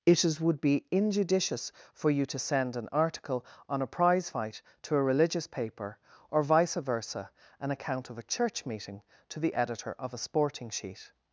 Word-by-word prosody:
It 175 +1 +8
is 160 -1 +1
would 165 -2 +3
be 145 -1 +3
injudicious 190 - +2 0.2
for 155 - +1
you 140 -1 +3
to 135 0 -5
send 130 -2 0
an 120 -3 -6
article 150 -4 0 0.2
on 140 -1 -1
a 135 - -1
prize 175 +6 +3
fight 110 -6 -5 0.2
to 155 - -1
a 140 - +5
religious 160 +5 +3
paper 110 -4 -7 0.3
or, 155 +1 +4
vice 160 +3 +5
versa, 115 - -3 0.3
an 140 0 -3
account 130 -2 -4
of 120 - -12
a 115 - -9
church 235 - -1
meeting 105 -4 -8 0.3
to - - -8
the 165 +1 +1
editor 120 -2 -2
of 130 -1 -7
a - - -7
sporting 145 -2 -1
sheet. 95 -3 -7
140 Hz, 185 wpm, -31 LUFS, 120-165 Hz, 0.3 s, It